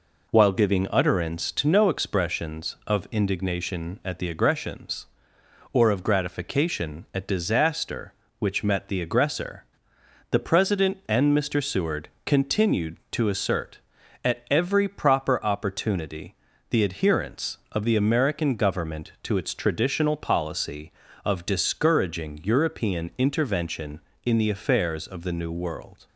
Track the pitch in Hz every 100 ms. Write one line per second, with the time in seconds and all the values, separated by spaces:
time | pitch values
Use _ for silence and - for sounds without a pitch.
0 | _ _ _ 110 104 98 101 95 95 110
1 | 156 98 82 82 - - 147 190 208 -
2 | - 101 85 - 80 78 - - - 104
3 | 92 110 98 92 95 87 - 87 82 98
4 | 95 90 87 80 120 156 - - 95 -
5 | - _ _ _ _ _ - 123 113 98
6 | 92 98 90 - - 139 165 - 80 76
7 | - 98 - 92 85 113 156 151 - 67
8 | - _ _ _ 101 - 104 98 - 95
9 | 82 87 147 - - - _ _ _ _
10 | _ _ _ 156 - 170 190 196 190 190
11 | - 110 147 147 147 143 - 98 82 76
12 | - _ - 139 139 - 214 110 80 87
13 | _ - 107 98 - 92 - - _ _
14 | - - 123 120 _ 147 180 202 202 -
15 | 147 135 - 123 107 101 101 - 110 95
16 | 78 78 85 _ _ _ _ 117 101 92
17 | 196 151 69 - - - _ 107 110 107
18 | 104 117 139 - 151 113 101 90 80 78
19 | - - - 98 - - 107 85 131 -
20 | 151 151 - 92 78 80 - 73 78 _
21 | - - 101 92 87 92 - - 156 156
22 | 92 82 78 76 85 123 160 160 107 87
23 | 85 - 131 139 135 95 85 - 73 76
24 | _ _ 123 113 107 101 - 120 87 80
25 | - 90 90 85 82 85 87 71 - -
26 | -